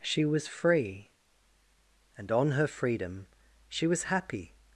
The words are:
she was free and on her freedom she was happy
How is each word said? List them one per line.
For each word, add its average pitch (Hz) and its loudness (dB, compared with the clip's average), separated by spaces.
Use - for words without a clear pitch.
she - 0
was 151 0
free 113 0
and 101 -6
on 135 4
her 143 4
freedom 98 -2
she - -2
was 165 0
happy 123 -4